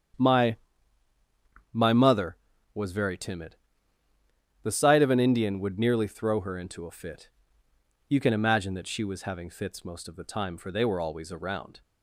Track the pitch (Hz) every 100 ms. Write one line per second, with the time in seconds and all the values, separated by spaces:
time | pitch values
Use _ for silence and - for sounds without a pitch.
0 | _ - 131 127 120 117 _ _ _ _
1 | _ _ _ _ _ - _ 113 113 117
2 | 135 110 85 - _ _ _ 104 101 92
3 | 101 90 - 90 82 _ _ _ _ _
4 | _ _ _ _ _ _ 110 - 143 151
5 | 139 127 127 120 107 98 98 95 117 117
6 | 104 - 110 107 95 92 90 - 82 -
7 | 85 76 - _ _ _ _ _ _ _
8 | _ 143 127 107 110 110 98 95 87 -
9 | 104 92 - 90 87 - 98 - 90 85
10 | - 85 85 110 98 85 95 95 120 92
11 | 80 80 82 85 87 95 - - _ _